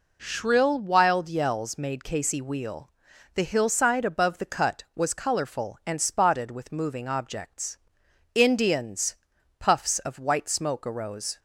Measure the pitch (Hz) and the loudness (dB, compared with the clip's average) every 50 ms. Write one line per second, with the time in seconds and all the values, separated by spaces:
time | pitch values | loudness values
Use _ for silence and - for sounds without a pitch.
0 | _ _ _ _ - - - - - 226 233 247 262 285 294 262 208 180 180 185 | _ _ _ _ -10 -8 -8 -4 0 2 4 6 6 4 2 0 -2 4 6 6
1 | 185 185 180 180 165 165 165 160 147 135 117 110 113 117 - - 143 139 135 131 | 6 6 6 2 0 -2 -2 0 2 2 0 0 -4 -6 -6 -6 -4 -4 -6 -6
2 | - - 165 151 139 - - 143 127 135 143 139 123 110 95 78 - _ _ _ | -6 -2 -2 -2 0 -2 -4 -4 -4 -4 -6 -4 -4 -6 -8 -10 -14 _ _ _
3 | _ _ - - - _ _ - 180 - 208 220 220 226 - - 269 240 240 254 | _ _ -20 -20 -20 _ _ -4 -4 0 2 2 2 2 2 2 2 2 2 2
4 | 233 202 160 - 180 180 175 - 190 _ - - 160 123 - - - _ _ - | -2 -2 0 2 0 0 0 -4 -8 _ -2 0 0 0 0 -4 -18 _ _ -2
5 | 170 160 - - - 269 254 196 143 - - 135 113 104 - _ _ 165 165 156 | -2 -2 -2 -4 -2 0 0 0 0 -2 -4 -6 -6 -6 -10 _ _ -6 -4 -2
6 | - - - - 190 180 156 131 120 117 117 123 123 - 151 156 160 151 123 123 | -4 -2 2 4 4 4 4 0 -4 -8 -10 -12 -12 -8 -6 -4 -4 -4 -4 -6
7 | 120 131 135 135 123 - - 107 92 _ _ - - - - _ _ _ _ _ | -6 -4 -4 -4 -4 -6 -10 -10 -10 _ _ -10 -10 -10 -10 _ _ _ _ _
8 | _ _ _ _ _ _ _ 233 240 247 254 220 233 196 165 135 120 110 98 - | _ _ _ _ _ _ _ 4 6 6 6 4 4 2 2 2 -2 -6 -6 -4
9 | - - - _ _ _ _ _ _ _ _ _ - 202 175 - - - - - | -4 -4 -6 _ _ _ _ _ _ _ _ _ 2 2 2 2 2 -4 -4 -2
10 | - 147 127 - 131 139 147 151 - - - - 156 151 135 117 - 120 113 117 | -4 -8 -8 -4 0 0 0 0 0 -4 -4 -4 -2 -4 -4 -4 -6 -8 -6 -6
11 | 110 104 104 104 104 - - _ | -8 -8 -8 -8 -8 -10 -8 _